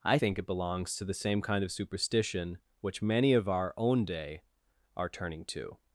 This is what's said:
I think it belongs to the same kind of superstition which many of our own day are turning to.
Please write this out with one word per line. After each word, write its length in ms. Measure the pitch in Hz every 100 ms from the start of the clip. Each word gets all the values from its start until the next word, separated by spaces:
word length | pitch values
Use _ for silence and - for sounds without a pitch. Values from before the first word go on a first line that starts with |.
I 140 | 87
think 240 | 143 104 95
it 100 | 92
belongs 500 | 92 87 90 90 -
to 80 |
the 100 | 95
same 280 | 95 104 101
kind 220 | 101 101
of 80 | 95
superstition 840 | - 98 98 - 113 107 - 87 85 _ _
which 200 | 98 -
many 300 | 107 113 135
of 160 | 123 98
our 260 | 92 92 -
own 260 | 117 127
day 380 | 95 82 73 78 _ _ _ _ _ -
are 120 | 90
turning 360 | - 90 80 85
to. 320 | 82 50 - _